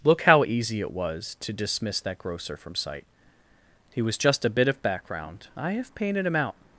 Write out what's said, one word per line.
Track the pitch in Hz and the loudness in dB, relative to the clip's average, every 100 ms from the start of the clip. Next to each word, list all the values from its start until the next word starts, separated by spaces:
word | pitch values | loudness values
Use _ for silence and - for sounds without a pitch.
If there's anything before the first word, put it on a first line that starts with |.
Look | 143 165 | 6 6
how | - 156 | 8 8
easy | 123 117 113 107 | 6 0 -2 -4
it | 98 | -4
was | 90 87 80 - - | -2 -4 -4 -10 -10
to | - | -8
dismiss | 104 104 - 107 - | -4 -4 -2 -4 -4
that | 98 92 | -6 -6
grocer | 92 85 - 73 | -6 -6 -8 -12
from | - - | -8 -8
sight. | - 71 _ _ _ _ _ _ _ _ _ | -6 -10 _ _ _ _ _ _ _ _ _
He | - | -2
was | 113 - | -2 2
just | 143 139 117 | 2 2 0
a | |
bit | 117 127 | 2 2
of | 135 | 2
background. | 107 92 - 82 78 95 - - | -4 -4 -6 -8 -8 -14 -16 -8
I | 156 | -6
have | 214 254 | -6 -8
painted | - 202 202 185 | -6 -4 -2 0
him | 160 | 0
out." | 127 - _ | -2 -6 _